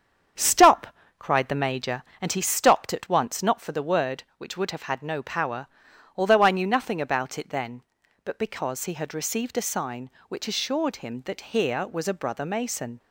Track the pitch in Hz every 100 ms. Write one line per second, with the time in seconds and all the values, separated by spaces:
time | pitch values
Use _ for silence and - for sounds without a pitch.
0 | _ _ _ - - - 349 - - _
1 | _ _ - 139 127 143 139 131 127 127
2 | - - 175 190 - - 254 - - -
3 | - 175 120 - 196 247 - 151 147 180
4 | 131 131 - _ 143 - 190 160 - 135
5 | 147 151 - 170 147 120 143 _ - -
6 | - - 190 220 202 185 185 254 - 180
7 | 143 131 131 - - 139 120 123 _ _
8 | _ _ - - 170 - 135 131 - 160
9 | 151 156 - 226 240 247 - 190 135 120
10 | 131 _ _ - - - - 285 311 -
11 | 117 123 131 196 - 226 156 123 196 170
12 | 160 185 127 117 151 214 247 - 123 120
13 | _